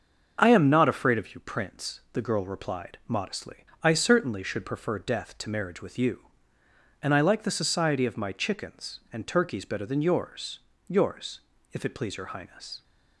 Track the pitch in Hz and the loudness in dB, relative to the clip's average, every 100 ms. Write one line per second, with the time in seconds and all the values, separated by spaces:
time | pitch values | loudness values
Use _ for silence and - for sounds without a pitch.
0 | _ _ _ - 226 233 139 156 147 - | _ _ _ 4 6 8 8 8 6 4
1 | 131 113 - - - - 95 - - - | 2 2 -2 -14 -8 -6 -6 -8 -12 -12
2 | _ 131 110 110 95 95 - 90 92 - | _ -6 0 -2 -2 -8 -6 -8 -10 -18
3 | - 113 92 - - - _ _ 160 156 | -4 -4 -2 -10 -12 -18 _ _ 2 2
4 | - 240 135 101 95 113 - - - 101 | 4 4 4 -6 -6 -6 -6 -8 -4 -6
5 | 90 113 87 - - 107 92 85 90 - | -2 -4 -4 -12 -6 -4 -6 -10 -10 -2
6 | 123 - _ _ _ _ _ _ _ _ | -2 -2 _ _ _ _ _ _ _ _
7 | 143 143 156 220 208 - - - 160 139 | 2 4 4 2 -2 -4 -2 0 0 2
8 | 123 113 101 - - 202 90 - - - | 0 -2 -6 -4 -4 -4 -8 -12 -16 -16
9 | _ 113 101 175 170 104 - 104 101 143 | _ -10 -2 0 0 -6 -6 -6 -2 0
10 | 160 151 - - - - _ _ _ 185 | 2 0 -2 -12 -14 -14 _ _ _ 2
11 | 127 - - - _ _ _ - - - | 2 -2 -14 -16 _ _ _ -6 -6 -4
12 | 110 95 92 98 85 - - - _ _ | -8 -6 -10 -12 -14 -18 -16 -16 _ _
13 | _ _ | _ _